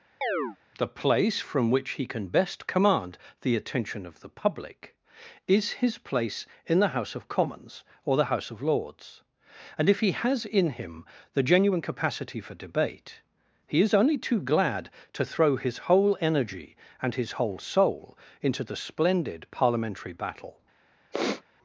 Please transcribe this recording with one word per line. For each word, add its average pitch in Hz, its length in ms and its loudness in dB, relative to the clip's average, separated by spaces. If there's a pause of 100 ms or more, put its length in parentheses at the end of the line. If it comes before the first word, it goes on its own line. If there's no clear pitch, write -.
(760)
The 120 120 0
place 139 500 0
from 117 320 0
which 131 200 2
he 131 160 -6
can 107 200 -6
best 160 400 0
command 143 500 2 (260)
the 120 120 2
attention 107 500 -4
of 85 160 -16
the 113 80 -20
public - 720 -6 (480)
is 202 320 2
his 240 200 0
place - 480 -4 (200)
in 170 140 4
the 196 80 4
House 123 260 -4
of 127 140 -10
Commons - 560 -4 (200)
or 135 120 4
the 139 100 4
House 107 240 -2
of 107 100 -12
Lords, 120 600 -4 (560)
and 156 100 4
if 202 120 4
he 208 100 4
has 240 340 -2
in 180 260 2
him 82 340 -12 (280)
the 135 120 2
genuine 185 360 4
capacity 127 600 -6
for 95 140 -14
debate, 95 680 -4 (480)
he 151 120 2
is 214 140 4
only 254 240 4
too 220 220 0
glad 131 500 0 (220)
to 135 120 -2
throw 151 300 2
his - 320 -4
whole 196 340 4
energy 120 540 0 (260)
and 123 140 -2
his 120 180 -4
whole 101 280 -2
soul 127 580 0 (220)
into 135 240 0
the 107 120 -8
splendid 156 760 -2
parliamentary 113 600 0
battle. - 480 -10 (1040)